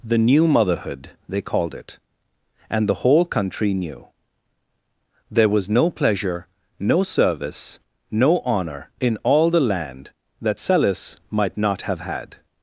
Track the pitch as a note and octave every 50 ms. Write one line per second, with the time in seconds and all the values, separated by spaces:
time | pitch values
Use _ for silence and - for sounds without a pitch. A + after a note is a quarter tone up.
0 | - A2 A#2 A2+ A2+ A#2 C3+ D3+ E3 E3 D3 A#2+ G#2+ F2+ F2 D#2 - E2 C#2+ C2
1 | C2+ - - _ _ - F#2 G2+ G2+ - - G2 E2+ E2 - B1+ - - - _
2 | _ _ _ _ _ _ _ _ _ _ _ _ _ _ - A2 A2 G2+ G2 -
3 | - B2+ C#3+ E3 F3 - - A#2+ G2 F#2+ - - A2 G#2 G2 F#2+ F2+ D#2+ C#2 B1
4 | - - _ _ _ _ _ _ _ _ _ _ _ _ _ _ _ _ _ _
5 | _ _ _ _ _ _ G#2+ A2+ A2 G#2 G#2 G#2 F#2 F#2+ G#2+ A#2+ D3 F3 - -
6 | D3+ A#2 G#2 F#2+ G#2 F#2+ F2 F2 F2 _ _ _ _ _ _ _ G2 G#2 C3+ F3+
7 | G3 - - - A2+ F#2 E2+ D2 D2+ D2 D2+ - - - - - _ _ _ _
8 | _ _ A2 A2 A#2+ D3 F3 F3 - B2+ A2+ G2 F2+ E2 D2 C#2 C#2 _ _ _
9 | B2+ A#2+ A2+ - - A#2+ C#3 D3+ D#3+ E3+ E3 E3+ C#3+ A2 G2 F2 D#2 C2+ B1+ C2
10 | - - _ _ _ _ _ _ A2+ A2 G#2 - - - F#3 E3+ B2+ G2+ F#2 -
11 | - - - - _ _ A2 G#2 G#2 F#2+ - G#2+ G#2+ G#2 F#2+ - - - F#2 F2
12 | F2 F#2 D#2 C2 A1+ - - _ _ _ _ _